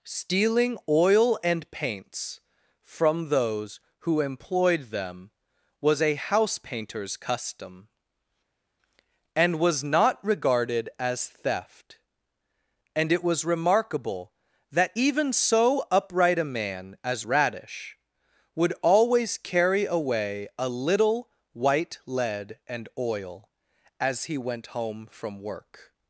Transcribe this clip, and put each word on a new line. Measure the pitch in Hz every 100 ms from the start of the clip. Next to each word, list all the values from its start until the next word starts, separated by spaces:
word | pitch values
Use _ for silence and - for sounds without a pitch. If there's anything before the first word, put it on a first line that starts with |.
Stealing | - - - 185 220 226 247 240 -
oil | 151 180 208 240 220
and | 175 170 -
paints | - 139 101 - - - - _ _ _ _
from | _ - 160 165 156
those | 143 117 107 107 - _ _
who | - 156
employed | 139 131 - 180 180 165 120
them | 107 92 90 95 _ _ _ _ _
was | 147 151
a | 156
house | 143 - 208 214 -
painter's | - 120 107 110 98 -
custom, | - 120 - - 95 92 107 _ _ _ _ _ _ _ _ _ _ _ _ _ _ -
and | 175 160
was | 175 147
not | 143 156 233 -
regarded | 202 196 135 123 120 120 113 -
as | 127 123 -
theft, | _ 139 101 87 - _ - _ _ _ _ _ _ _ _ _ 156
and | 160
it | 170
was | 175 156 156
remarkable | 170 170 208 214 147 113 92 90 _ _ _ _
that | 147 180
even | 220 269 277 285
so | - - 226 233 277 -
upright | 190 - 180 175 170
a |
man | 151 123 101 95 95 98
as | 123 127
Radish | 113 139 135 101 - - - - _ _ _ _ _
would | - 170 -
always | 165 202 233 240 233 -
carry | - 175 180 196
away | 202 170 143 113 104 101 101 -
a | 127
little | 123 139 196 220 226 240 _ _
white | 117 131 147 170 - -
lead | 127 120 104 104 107 -
and | 120 113 -
oil | 120 107 92 90 _ _ _ _ _ _
as | 131 123
he | - 147
went | 123 117 -
home | 120 113 107 110
from | - 110 101
work. | 101 90 _ - - _